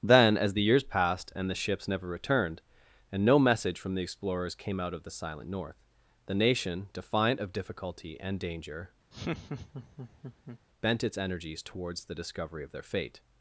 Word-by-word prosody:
Then, 120 Hz, -4 st, +10 dB
as 105 Hz, -1 st, +2 dB
the 105 Hz, -, +3 dB
years 125 Hz, +6 st, +7 dB
passed 90 Hz, -8 st, +1 dB
and 95 Hz, 0 st, -3 dB
the 95 Hz, -, -2 dB
ships 100 Hz, -1 st, -2 dB
never 95 Hz, -2 st, -2 dB
returned, 90 Hz, 0 st, 0 dB, 0.5 s
and 100 Hz, 0 st, -1 dB
no 130 Hz, +7 st, +9 dB
message 120 Hz, -, +4 dB
from 95 Hz, -, -5 dB
the 95 Hz, -, -1 dB
explorers 90 Hz, -1 st, -4 dB
came 100 Hz, -3 st, -5 dB
out 90 Hz, 0 st, -3 dB
of 85 Hz, -, -8 dB
the -, -, -12 dB
silent 80 Hz, 0 st, -8 dB
north, 95 Hz, -5 st, -7 dB, 0.5 s
the 95 Hz, -, -5 dB
nation, 100 Hz, -3 st, +2 dB
defiant 110 Hz, +7 st, +2 dB
of 105 Hz, -3 st, -6 dB
difficulty 90 Hz, -4 st, -8 dB
and 95 Hz, 0 st, -5 dB
danger, 85 Hz, -3 st, -8 dB, 1.9 s
bent 115 Hz, +1 st, +2 dB
its 105 Hz, -3 st, -1 dB
energies 85 Hz, -4 st, -5 dB
towards 85 Hz, -2 st, -8 dB
the -, -, -9 dB
discovery -, -, -7 dB
of -, -, -15 dB
their -, -, -10 dB
fate. -, -, -5 dB
95 Hz, 170 wpm, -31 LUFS, 90-105 Hz, 1.9 s, Then